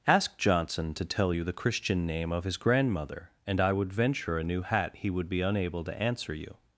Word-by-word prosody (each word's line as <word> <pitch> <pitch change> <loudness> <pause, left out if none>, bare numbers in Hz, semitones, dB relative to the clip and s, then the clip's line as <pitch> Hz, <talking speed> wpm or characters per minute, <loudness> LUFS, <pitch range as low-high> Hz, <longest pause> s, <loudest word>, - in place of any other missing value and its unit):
Ask 190 +1 +5
Johnson 85 -4 +1
to 90 - -4
tell 95 +2 +1
you 85 -1 0
the 90 - -2
Christian 110 -4 0
name 80 +1 -3
of 85 +2 -2
his 95 -2 -1
grandmother, 115 - +1
and 100 -1 -1
I 95 0 +5
would 95 -1 -1
venture 115 -7 +1
a 80 - -2
new 90 +2 -1
hat 90 - 0
he 105 - -4
would 90 -2 -3
be 90 -1 -1
unable 90 -3 -1
to 95 - -8
answer 120 -8 -1
you. 75 - -10
90 Hz, 220 wpm, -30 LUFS, 85-105 Hz, -, Ask